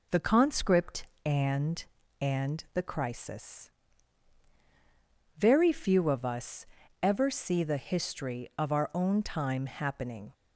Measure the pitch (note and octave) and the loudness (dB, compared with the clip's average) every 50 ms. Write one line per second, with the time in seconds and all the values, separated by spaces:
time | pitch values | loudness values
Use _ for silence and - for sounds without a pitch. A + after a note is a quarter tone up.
0 | _ _ - F3 - - G#3+ A3+ C4 D4 - - - - F#3+ F3 F3 - - - | _ _ 0 0 2 4 6 6 6 4 2 -2 2 4 4 4 4 0 -12 -12
1 | - - _ _ _ D3+ C#3+ C#3+ C#3 C#3 C#3 C#3 C#3+ D#3 E3 - - _ _ _ | -14 -14 _ _ _ 0 0 2 2 2 0 0 0 -2 -4 -6 -10 _ _ _
2 | _ _ _ _ C#3 C#3 C3+ C3+ C3+ C#3 D3+ D#3 - - _ F3+ F3+ - - D#3+ | _ _ _ _ -2 -2 0 0 -2 -2 -4 -6 -8 -4 _ -4 -4 -2 -4 -4
3 | C3+ A#2+ A#2 - - - G#2 G#2 - - - - - - _ _ _ _ _ _ | -4 -4 -6 -8 -10 -10 -10 -12 -12 -16 -20 -20 -20 -20 _ _ _ _ _ _
4 | _ _ _ _ _ _ _ - _ _ _ _ _ _ _ _ _ _ _ _ | _ _ _ _ _ _ _ -20 _ _ _ _ _ _ _ _ _ _ _ _
5 | _ _ _ _ _ _ _ D#3 G3 A3 C4 D#4 F4 F4 D4+ - - G3 F#3+ F#3 | _ _ _ _ _ _ _ 2 4 6 6 6 6 4 2 0 0 4 4 4
6 | E3+ D#3 C#3 B2 B2+ B2 A#2+ A#2+ - - - - - - - - - _ _ _ | 4 2 0 0 -2 -4 -4 -6 -8 -12 -16 -18 -20 -20 -20 -20 -20 _ _ _
7 | - G3 G3+ G#3+ C4+ C#4 - - - - F3+ F3 E3 D3+ D3+ C#3 - - F3+ F3 | 0 0 2 2 0 0 -2 -6 -4 -2 0 0 2 0 -2 -4 -2 -2 -2 -2
8 | - - - - C#3 C3 B2 B2 B2 - _ - D3+ C3+ D3 D3 D3 - - F3 | -2 -4 -8 -8 -6 -6 -6 -6 -10 -10 _ -4 -2 0 0 0 0 -2 -2 -2
9 | F3+ F#3 G3+ G#3+ G#3 - - E3 C#3+ C3+ C3 C3 C3+ B2+ - - D3+ C#3 - - | 0 2 2 0 0 -2 -4 -2 -2 0 -2 -2 -4 -6 -6 -6 -6 -6 -4 -6
10 | C3 B2 A#2 G#2+ G2+ B2 - _ _ _ _ | -8 -8 -8 -10 -14 -16 -18 _ _ _ _